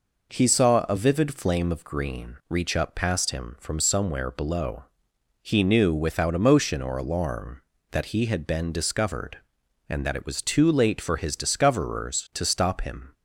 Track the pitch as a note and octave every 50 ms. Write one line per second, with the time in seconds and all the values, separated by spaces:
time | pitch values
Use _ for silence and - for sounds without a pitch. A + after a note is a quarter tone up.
0 | _ _ _ _ _ _ - - B2+ A#2+ - - B2+ A#2+ A#2+ A2+ - - G2+ F#2+
1 | G2+ C3+ C#3 D3+ D#3 D3 - - - F#2+ F2 F2 E2+ F2 E2 D#2 - - D2 D2
2 | C#2 C#2 C2 A#1+ A#1+ A#1+ A#1+ - _ _ E2 F2 E2+ - - E2+ D#2 - _ -
3 | - F2+ F2+ E2+ - - - C2 B1 A#1 B1 _ - - D#2+ D#2+ - - - G2+
4 | G2+ F#2 D2+ C2+ C2 C2+ - - D2+ D2+ E2+ E2+ D#2 B1 G#1+ A#1 - _ _ _
5 | _ _ _ _ _ _ _ _ _ - - G#2+ F#2+ F#2 A2 A#2 G#2+ F2 D#2+ D2+
6 | D#2 D#2+ - - E2 E2+ E2 F2 G#2 C3 D3 C#3+ - - - C#2 F#2 C2 B1+ C2
7 | C2 C#2+ E2 F2 F2 C#3+ - A1+ G1+ A#1 A#1+ - _ _ _ _ _ _ - D#2
8 | D2+ - - A2 A#2+ A2 G#2+ E2 D2+ - D#2+ D#2+ E2 E2 E2 E2+ D#2+ - - -
9 | A2 G#2 - A#1 - - - - _ _ _ _ _ _ _ _ _ _ C#2+ C#2+
10 | C2+ C#2 C2+ - - - C2+ - - - - C#3+ D#3 E3 D#3 C3+ A#2 A2 G2+ -
11 | - - E2 D#2 - D#2 - - C#3+ - - - C#3 C#3+ B2+ G2+ D2+ A#1+ A1+ -
12 | - A#1+ - - - - _ - F2 - - - F#2 F2+ F#2 - - - - -
13 | - - _ _